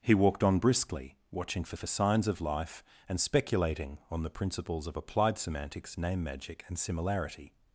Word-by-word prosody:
He 115 -3 +8
walked 100 +1 +5
on 95 -1 +6
briskly, 115 - +3
watching - - -4
for - - -9
for - - -8
signs 105 +2 +3
of 105 -4 -1
life 75 +1 -4 0.3
and - - -1
speculating 75 -4 +1
on 80 0 -3
the 80 - -5
principles 85 -4 -4
of - - -10
applied 105 0 +1
semantics, 75 -8 -6
name 90 +2 -2
magic 70 +3 -8
and 90 -1 -8
similarity. 90 +1 -2
85 Hz, 170 wpm, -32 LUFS, 80-100 Hz, 0.3 s, He